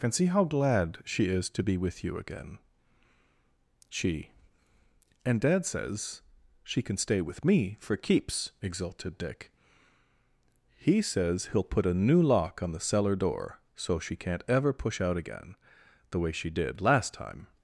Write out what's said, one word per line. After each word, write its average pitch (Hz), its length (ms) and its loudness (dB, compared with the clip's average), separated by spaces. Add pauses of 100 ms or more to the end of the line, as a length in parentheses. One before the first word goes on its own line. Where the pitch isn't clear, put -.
"And 117 100 2
see 180 120 2
how 185 200 4
glad 139 600 2
she - 220 0
is 92 240 0
to - 100 -2
be 95 160 2
with 90 280 -2
you 87 140 -4
again! - 400 -12 (1300)
She" - 420 -4 (920)
"And 117 160 2
Dad 170 240 2
says - 560 -6 (420)
she - 180 -2
can 101 140 -4
stay 101 240 0
with 76 240 -6
me, 131 360 4
for - 180 -2
keeps!" - 540 0 (100)
exulted 90 560 -8
Dick. - 340 -10 (1300)
"He 202 240 4
says 90 460 0
he'll 98 160 0
put 95 220 0
a 90 80 4
new 123 280 6
lock 107 400 2
on 87 100 -4
the 80 80 -8
cellar 101 360 2
door, 69 440 -2 (160)
so 85 240 -2
she - 160 -6
can't 87 320 -4
ever 135 240 2
push - 300 -4
out 90 160 0
again, 76 380 -10 (560)
the 90 80 0
way 82 120 0
she - 180 -6
did, 76 300 -2
last 123 320 2
time. 50 360 -14 (160)